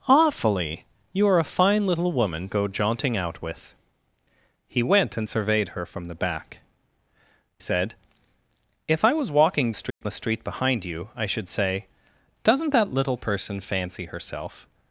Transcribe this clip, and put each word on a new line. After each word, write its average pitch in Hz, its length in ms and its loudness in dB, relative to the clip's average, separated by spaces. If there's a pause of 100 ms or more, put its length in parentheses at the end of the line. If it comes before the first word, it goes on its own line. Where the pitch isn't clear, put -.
"Awfully! 104 760 4 (280)
You 202 140 2
are 190 100 6
a 165 60 4
fine 202 420 2
little 180 260 0
woman 95 380 0
go 101 200 0
jaunting 113 500 0
out 87 260 -4
with!" - 320 -10 (920)
He - 140 -2
went 151 340 2
and 110 140 -4
surveyed 107 420 0
her 87 140 -6
from 87 220 -8
the 85 100 -10
back. 85 440 -6 (1000)
"Said, 95 360 -2 (920)
"if 160 160 2
I 247 80 4
was 285 180 -2
walking 147 420 4
street - 340 -6
the 104 60 0
street - 340 -4
behind 120 400 -2
you, 85 320 -6
I 113 80 -2
should 107 240 -4
say: 95 380 0 (560)
'Doesn't 269 300 2
that 226 200 2
little 131 240 0
person 101 460 -4
fancy 92 420 -4
herself!" - 640 -8 (220)